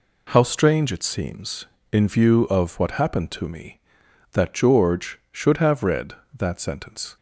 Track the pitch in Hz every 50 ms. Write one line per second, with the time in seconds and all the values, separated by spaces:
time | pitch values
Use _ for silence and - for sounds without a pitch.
0 | _ _ _ _ _ - - 120 123 - - - - 151 156 156 151 127 92 80
1 | - - - - 80 57 - - 95 - - - - _ _ _ _ _ - 107
2 | 104 98 - 113 117 113 117 117 117 - 98 92 87 85 - - 90 85 - -
3 | 147 160 - - 82 - - - 92 80 82 78 - 120 - _ _ _ _ _
4 | _ _ _ _ _ _ - 101 90 - - - - 120 135 120 92 87 87 90
5 | - - - _ _ _ _ - - 143 156 - 165 151 147 131 110 92 80 62
6 | 62 - - - _ _ - 127 101 90 85 - - - 76 67 - - _ -
7 | - - - _